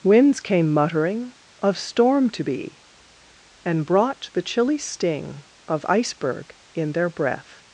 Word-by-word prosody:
Winds 240 +8 +7
came 170 -6 +2
muttering 165 +11 0 0.3
Of 200 -3 +2
storm 250 +3 +3
to - - -5
be, - - -6 0.9
and 160 -3 0
brought 210 - +1
the 180 - 0
chilly 240 +10 +1
sting 155 - -4 0.2
Of 155 -3 -3
iceberg 235 +3 -1 0.2
in 155 -3 -3
their 175 +1 0
breath. - - -5
190 Hz, 130 wpm, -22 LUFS, 160-240 Hz, 0.9 s, Winds